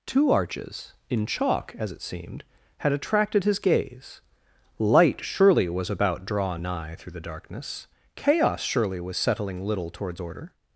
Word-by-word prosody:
Two 275 +1 +3
arches, - - -2 0.2
in 110 -4 0
chalk, - - -1
as - - -4
it - - -13
seemed, - - -9 0.4
had 145 - +2
attracted 210 +7 +2
his 205 0 +2
gaze. 135 -9 -1 0.6
Light 120 +10 +5
surely 195 - +5
was 90 +1 -3
about 95 -2 0
draw 95 -3 -2
nigh 85 -2 -6
through 90 - -14
the 90 - -9
darkness! 80 -1 -9 0.3
Chaos 300 +3 +3
surely 100 -8 0
was 90 +1 -6
settling 100 -5 -1
little 95 -5 -2
towards 90 +1 -7
order! 85 -2 -9
100 Hz, 150 wpm, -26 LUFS, 90-150 Hz, 0.6 s, Light